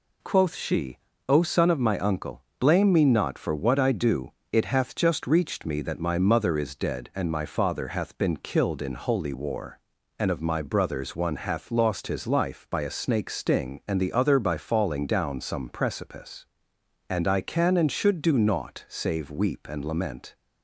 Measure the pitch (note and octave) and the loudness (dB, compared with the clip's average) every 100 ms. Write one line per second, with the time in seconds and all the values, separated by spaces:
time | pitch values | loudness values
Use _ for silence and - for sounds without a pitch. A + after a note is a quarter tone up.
0 | _ _ - F#3+ F#3 - - F2+ C2 - | _ _ 0 2 2 -2 -2 -2 -2 -10
1 | _ _ - D3 F3 - F3 D#3 A#2+ G2+ | _ _ 2 2 4 2 2 4 2 2
2 | G2+ F#2+ D2 A#1+ _ _ C3+ F3+ G3+ F3 | 0 0 -4 -10 _ _ 4 6 6 6
3 | D3 A2+ D2+ - - D#2 F#2 C3+ C3+ G#2+ | 6 4 2 -2 -4 0 2 2 2 2
4 | A#2 D2+ B1+ _ _ A2+ A2 C3+ B2+ - | 0 0 -4 _ _ 0 2 -2 -2 0
5 | E3+ D#3+ - E3 E3 - - D2+ C#2 D2+ | 0 0 0 0 0 -6 -4 -4 -4 -4
6 | E2+ F2 F#2+ A2+ F#2+ D2+ C#2 - E2+ B1+ | 0 2 4 4 2 0 -4 -4 -4 -4
7 | B1 G2 F2 D#2+ D#2 - F#2+ D2 C2+ F2+ | -8 -4 -2 -2 -4 -2 0 -2 -6 -6
8 | D#2+ - F#2+ E2 - E3 G#2+ D2 C#2 B1+ | -6 -2 -2 -2 -2 0 0 -2 -6 -4
9 | - A2 D2+ C2 D2 B1 A#1 - _ _ | -2 -2 -2 -4 -4 -6 -8 -16 _ _
10 | _ _ G2+ E2 E2 D#2+ D2 G#2 F2+ C#2 | _ _ -2 0 0 -2 0 0 0 -2
11 | C2+ E2 E2+ D2+ - D#2+ - A#2 A2+ G2 | -6 -2 -2 -2 -4 -6 -2 0 0 -2
12 | - D2 - C#3 D2+ - _ D#2+ D2 - | -6 -6 -2 -2 -2 -8 _ -4 -4 -4
13 | - A2 - - - A#2+ B1+ C#2 - G2 | -2 -2 -2 -6 0 0 -2 -10 -4 0
14 | F#2 A2+ C3 C#3 F#2+ D#2+ - A2+ G2 C#2+ | 2 2 2 2 2 -2 0 0 0 0
15 | C#2+ G2+ D#2 C2+ - D2 B1 - B2+ - | 0 0 0 -4 -6 -6 -6 -4 -4 -4
16 | - - - - - _ _ _ _ _ | -14 -16 -16 -20 -20 _ _ _ _ _
17 | _ F2+ F2 G2 - E3 E3+ F#3 D#3 - | _ -2 2 0 0 0 2 4 2 2
18 | G3+ F3+ E3+ C#3 G#2+ E2+ A#1+ - - - | 2 2 2 4 4 2 -4 -14 -16 -4
19 | F#2+ E2 D2 D#2 G2 C2+ - D2 C#2+ D#2+ | -2 -2 -4 -2 -2 -2 -8 -6 -2 -2
20 | E2+ A#1+ - _ _ _ | -2 -6 -14 _ _ _